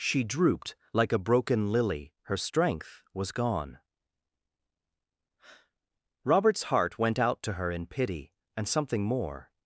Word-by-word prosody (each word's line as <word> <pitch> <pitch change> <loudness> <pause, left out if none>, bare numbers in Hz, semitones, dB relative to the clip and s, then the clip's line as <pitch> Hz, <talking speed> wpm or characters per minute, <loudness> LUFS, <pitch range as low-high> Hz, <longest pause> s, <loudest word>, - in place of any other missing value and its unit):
She 140 -4 +2
drooped 145 - +1 0.2
like - - +3
a - - +4
broken 115 0 +2
lily 100 -12 0
her - - -2
strength - - -1
was 95 0 -4
gone. 85 - -2 2.5
Robert's 215 +3 +5
heart 130 -3 +1
went 115 +1 +1
out 120 0 +1
to 110 - -3
her 90 -1 -3
in 85 -1 -5
pity, 90 - -4 0.2
and 110 -1 -3
something 125 -6 0
more. 100 - -4
110 Hz, 130 wpm, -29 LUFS, 90-125 Hz, 2.5 s, Robert's